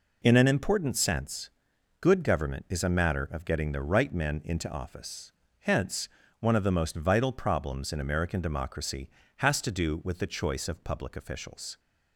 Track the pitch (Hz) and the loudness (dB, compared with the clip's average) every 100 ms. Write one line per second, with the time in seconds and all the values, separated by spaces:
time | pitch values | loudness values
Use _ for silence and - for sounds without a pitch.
0 | _ _ 120 120 131 139 - 208 143 - | _ _ 6 8 8 4 2 0 0 -2
1 | - 73 69 - - _ _ _ _ _ | 0 -2 -4 -12 -14 _ _ _ _ _
2 | 165 190 139 82 71 69 - 90 90 90 | 4 4 4 2 0 -6 -6 -2 2 4
3 | 85 71 69 78 - 80 76 69 71 101 | 2 2 -2 -6 -2 0 0 -2 2 2
4 | 143 87 76 76 - 82 95 69 65 67 | 2 0 -2 -2 -2 -4 -4 -8 -10 -14
5 | - - - _ _ _ - 180 95 - | -14 -16 -18 _ _ _ 0 0 0 -6
6 | - _ _ _ 113 113 98 87 80 85 | -8 _ _ _ 2 4 4 2 0 -2
7 | 80 104 131 120 - 78 71 67 69 78 | 2 2 2 -2 -2 -2 -2 -6 -6 -4
8 | 69 76 87 95 82 71 65 - - 67 | -2 -2 -2 -2 -2 -4 -6 -8 -8 -8
9 | 69 _ _ _ 135 139 - 92 80 78 | -12 _ _ _ 0 0 -4 0 0 0
10 | 90 87 78 - 80 69 - 80 - 76 | -4 -4 -6 -2 -2 -2 -6 -8 -6 -6
11 | 65 - - 64 - - - - _ _ | -6 -12 -10 -10 -10 -12 -14 -14 _ _
12 | _ | _